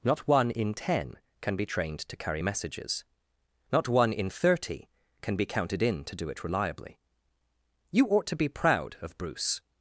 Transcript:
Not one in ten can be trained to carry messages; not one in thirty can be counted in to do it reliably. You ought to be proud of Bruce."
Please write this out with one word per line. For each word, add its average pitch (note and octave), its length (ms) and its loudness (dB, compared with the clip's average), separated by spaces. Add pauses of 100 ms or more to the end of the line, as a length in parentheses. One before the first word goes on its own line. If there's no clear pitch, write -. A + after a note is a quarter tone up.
Not C3 240 0
one C3 240 6
in G#2+ 220 0
ten F#2+ 440 -2 (220)
can G2 160 -2
be G2+ 100 0
trained D#2 340 -2
to - 160 -10
carry D#2+ 260 -4
messages; - 640 -4 (680)
not C#3 160 2
one A#2+ 240 4
in F#2+ 180 -2
thirty E3+ 600 0 (320)
can G2+ 160 -2
be G2 80 2
counted F2+ 360 -2
in G#2 240 0
to - 100 -10
do E2+ 140 -6
it - 140 -8
reliably. F2+ 560 -4 (920)
You A#3+ 160 4
ought G3+ 200 2
to - 80 -2
be D3+ 140 0
proud A2+ 520 0
of - 160 -10
Bruce." - 440 -4 (200)